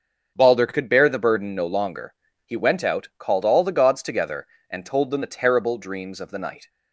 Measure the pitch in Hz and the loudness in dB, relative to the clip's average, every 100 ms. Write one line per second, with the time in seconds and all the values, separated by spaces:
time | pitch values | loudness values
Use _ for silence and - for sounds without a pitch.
0 | _ _ _ - 131 123 117 - 120 123 | _ _ _ 4 6 6 2 -2 2 4
1 | 147 135 113 110 101 95 87 98 101 76 | 4 2 0 0 -4 -6 -4 -2 -4 -8
2 | 57 _ _ _ _ 117 117 175 101 82 | -16 _ _ _ _ -2 -2 0 -2 -4
3 | - _ - 98 104 139 185 156 131 135 | -8 _ -2 0 2 2 2 2 2 2
4 | - 110 82 73 - _ _ 92 90 135 | -6 -4 -4 -8 -14 _ _ -14 -6 -4
5 | 135 139 120 - 127 123 110 117 95 95 | -2 -4 -8 -2 2 2 0 -6 -8 -10
6 | 95 92 92 98 82 - - _ _ | -10 -12 -12 -8 -10 -12 -20 _ _